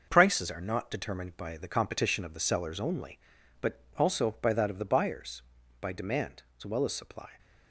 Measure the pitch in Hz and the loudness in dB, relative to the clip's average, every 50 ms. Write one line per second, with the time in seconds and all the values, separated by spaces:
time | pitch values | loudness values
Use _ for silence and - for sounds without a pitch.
0 | _ - - 175 185 196 - - 90 - 85 85 90 104 110 120 - - - 98 | _ 6 8 8 8 8 6 0 -2 -4 -6 -6 -4 -2 -2 -2 -2 -4 -8 -6
1 | - - 98 90 90 92 - - 90 82 82 80 85 87 - 120 107 - - - | -4 -4 -4 -4 -6 -8 -8 -8 -8 -8 -6 -8 -10 0 2 2 2 2 2 0
2 | 120 - - - 92 78 78 80 - - 110 87 87 80 82 90 107 151 185 135 | 0 0 0 -2 -4 -6 -6 -6 0 0 0 0 0 -4 -4 -4 -2 -2 -2 -4
3 | 80 67 - _ - - - - - - _ - - 113 - - - - - - | -6 -10 -14 _ -20 -20 -20 -20 -20 -20 _ -2 -2 -2 -2 -4 -20 -18 0 2
4 | 147 185 - - 131 110 - - - 117 107 110 107 101 95 95 104 101 127 139 | 2 2 2 2 0 0 0 2 0 2 4 4 2 2 0 -4 0 2 2 2
5 | 190 185 90 67 - - - - - - - - - - - - - 95 95 90 | 2 0 -4 -8 -12 -14 -16 -16 -18 -20 -20 -20 -20 -20 -14 -8 -8 -8 -6 -6
6 | 92 98 117 147 117 73 - - - _ _ _ - 101 104 127 139 120 - - | -4 -2 -2 -2 -2 -4 -8 -18 -20 _ _ _ -8 -4 -2 -2 -2 -2 -2 -6
7 | - _ - - - - - - - _ - - _ _ | -10 _ -14 -14 -14 -14 -18 -20 -20 _ -20 -20 _ _